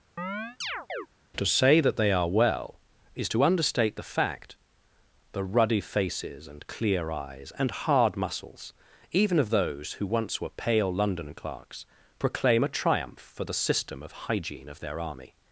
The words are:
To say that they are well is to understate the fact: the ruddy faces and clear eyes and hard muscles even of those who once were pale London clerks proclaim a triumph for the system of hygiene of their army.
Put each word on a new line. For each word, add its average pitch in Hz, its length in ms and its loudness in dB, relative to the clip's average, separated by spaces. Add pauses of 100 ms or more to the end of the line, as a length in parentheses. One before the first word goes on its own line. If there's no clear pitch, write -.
(1400)
To 101 80 0
say 143 360 6
that 135 160 2
they 104 160 4
are 87 160 2
well 95 460 2 (380)
is - 160 -4
to 113 140 2
understate 147 540 2
the - 80 -8
fact: - 520 -4 (760)
the 101 100 -2
ruddy 107 380 4
faces 80 680 -2
and 73 220 -14
clear 92 420 0
eyes 69 480 -8
and 131 140 0
hard 123 440 4
muscles - 560 -6 (420)
even 185 240 4
of 113 120 2
those 80 440 0
who 104 120 -2
once 110 340 -2
were 80 100 -4
pale 107 420 2
London 90 420 0
clerks - 520 -10 (320)
proclaim 123 460 4
a - 40 -2
triumph 101 500 -2
for - 260 -10
the - 80 -6
system - 500 -2
of 78 100 -12
hygiene 76 560 -4
of 73 120 -14
their 76 180 -6
army. 71 360 -8 (160)